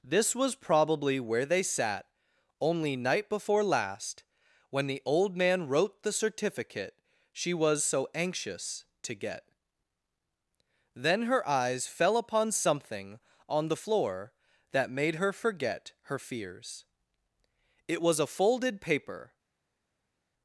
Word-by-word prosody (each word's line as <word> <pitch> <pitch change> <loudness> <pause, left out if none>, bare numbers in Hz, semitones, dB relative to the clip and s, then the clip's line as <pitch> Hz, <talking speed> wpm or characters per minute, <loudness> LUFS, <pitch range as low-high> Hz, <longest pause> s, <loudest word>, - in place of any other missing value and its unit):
This 180 - +3
was 265 -1 +1
probably 155 - +3
where 115 0 0
they 175 +5 +3
sat, 180 - -1 0.5
only 155 -2 +1
night 130 +12 +1
before 210 0 +2
last, 100 - -1 0.5
when 140 +1 -1
the 135 0 -4
old 180 +3 +2
man 180 -2 +3
wrote 195 +9 +1
the 210 - -1
certificate 220 - -3 0.3
she 175 - -2
was 155 -3 +3
so 135 -3 +2
anxious 175 +2 -4 0.2
to - - -5
get. - - -9 1.5
Then 170 - +2
her 255 - +2
eyes 125 -2 +1
fell 200 +7 +3
upon 220 -1 +1
something 110 - 0 0.3
on 150 +2 0
the 160 -1 -1
floor 155 - -2 0.4
that - - +1
made 145 +5 0
her 195 +4 +1
forget 225 -1 -3
her 140 -1 -6
fears. 105 -10 -10 1.0
It 170 - -2
was 170 -2 +4
a 150 - +2
folded 230 - +1
paper. 155 -4 -3
165 Hz, 125 wpm, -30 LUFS, 140-205 Hz, 1.5 s, was